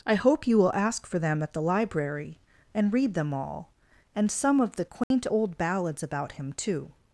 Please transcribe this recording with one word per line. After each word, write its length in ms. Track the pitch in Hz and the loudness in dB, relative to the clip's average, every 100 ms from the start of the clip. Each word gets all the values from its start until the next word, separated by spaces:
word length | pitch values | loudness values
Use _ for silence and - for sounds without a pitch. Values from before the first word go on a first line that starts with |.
I 100 | - | 2
hope 320 | 214 254 302 - | 4 4 4 4
you 100 | 220 | 4
will 160 | 185 | 4
ask 320 | 196 214 - | 2 -2 -2
for 140 | - 175 | -4 -2
them 240 | 160 151 | 0 0
at 100 | 151 | -2
the 80 | 160 | -2
library 760 | 160 190 220 160 143 147 151 160 _ _ _ | 0 0 0 -2 -2 -6 -10 -16 _ _ _
and 180 | 214 208 | 0 2
read 220 | 240 269 | 2 0
them 220 | 175 147 | 0 -2
all, 360 | 139 139 147 165 _ _ _ _ | -4 -6 -10 -14 _ _ _ _
and 160 | 208 214 | -2 0
some 280 | - 277 277 | 2 2 4
of 160 | 233 | 2
the 100 | - | -2
quaint 420 | 170 - - 262 - | -8 -6 0 0 2
old 280 | 214 214 165 | 0 0 -2
ballads 440 | 170 190 175 147 | -2 0 -2 -6
about 320 | 147 143 143 | -6 -6 -6
him 200 | - 135 | -8 -8
too. 380 | - - 160 135 - _ | -6 -4 -4 -6 -18 _